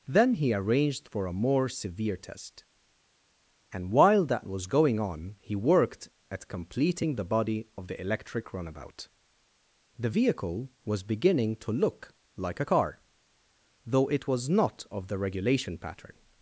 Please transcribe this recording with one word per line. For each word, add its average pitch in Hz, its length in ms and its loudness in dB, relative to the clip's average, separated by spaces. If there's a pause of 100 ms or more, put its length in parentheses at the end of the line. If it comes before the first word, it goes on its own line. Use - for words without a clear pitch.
Then 226 280 6
he 143 180 2
arranged 123 540 0
for 101 180 -2
a 90 80 -4
more 131 360 2
severe 101 480 -4
test, - 460 -16 (1120)
and 92 180 -6
while 180 340 6
that 123 220 -2
was 95 200 -6
going 131 320 2
on 92 400 -6
he 104 160 -6
worked 131 540 2 (220)
at - 160 -10
completing 143 680 -2
the 98 100 -4
body 110 420 -2 (100)
of 95 120 -12
the 92 120 -8
electric 104 540 -6
runabout. 80 540 -12 (880)
The 117 140 0
vehicle 127 600 0 (160)
was 104 180 -2
beginning 113 540 2
to - 140 -6
look - 420 -2 (220)
like 92 240 -6
a 143 60 -2
car, 120 380 0 (840)
though 131 240 4
it 143 180 0
was 127 220 -2
not 175 420 0
of 95 160 -6
the 98 120 -4
regulation 98 580 0
pattern. - 360 -14 (280)